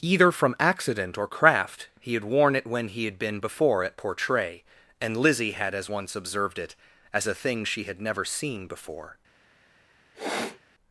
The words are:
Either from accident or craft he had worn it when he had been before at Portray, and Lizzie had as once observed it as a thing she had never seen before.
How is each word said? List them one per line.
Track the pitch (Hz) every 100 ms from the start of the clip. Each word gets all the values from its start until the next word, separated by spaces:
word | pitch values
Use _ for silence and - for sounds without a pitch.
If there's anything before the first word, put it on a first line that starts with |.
Either | 165 185 180
from | - 139 -
accident | 160 185 - 107 92 95
or | 104
craft | - 156 120 95 - - _
he | 123
had | 117
worn | 104 135 147 135
it | 117
when | 120 113
he | 107
had | 110 95
been | 110 104
before | 107 - 156 101
at | 90 -
Portray, | 104 90 - 127 90 85 _ - _ _
and | 117 113
Lizzie | 151 120 110
had | 98 98
as | 98 92
once | 104 95
observed | 104 87 101 98 92
it | 82 - - _ _
as | 104 107
a |
thing | 95 135 117
she | 104 -
had | 101 92
never | 110 98 92
seen | - 147 110 92
before. | - - 78 76 - _ _ _ _ _ _ _ _ _ - - - - - _ _ _